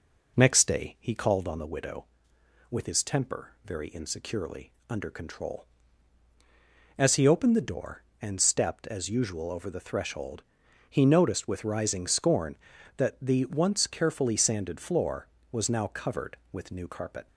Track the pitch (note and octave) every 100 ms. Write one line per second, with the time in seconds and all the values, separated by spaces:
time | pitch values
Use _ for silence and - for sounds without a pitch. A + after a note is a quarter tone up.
0 | _ _ _ - C3 - - D#2 D#2 -
1 | - A2 A2 F#2+ E2+ D#2+ D#2 D#2 - -
2 | - _ _ _ _ _ _ A#2+ - F2+
3 | - C#3+ C3 - - _ - D#2+ D2+ E2+
4 | D#2 - - A2 D#2+ C2+ - _ - A2+
5 | - - E2+ - D#2 - - _ _ _
6 | _ _ _ _ _ _ _ _ _ -
7 | C3+ - C3+ E3+ B3 A3+ B2 F2+ - -
8 | _ _ G#2 F#2+ - - F#2+ - - G2+
9 | F2+ A#2 A2 E2+ E2+ F2 G2 F2 - G2
10 | F2+ D2+ C2+ - _ _ _ _ _ -
11 | C3+ E3 D#3 F#2+ - F#2+ G#2+ G#2+ G#2+ F#2+
12 | F2 - E3+ C#3 D#2+ C#2+ - - - -
13 | B2 - C3 C3 C3 C#3 F#3 G3+ - -
14 | D#3+ - B2+ G#2+ - G#2+ F2 D#2 - E3+
15 | E2 C2+ - _ _ A#2 G2+ A#2 G#2 -
16 | C#3+ - - - _ F#2+ - F2+ F2 -
17 | F2 - -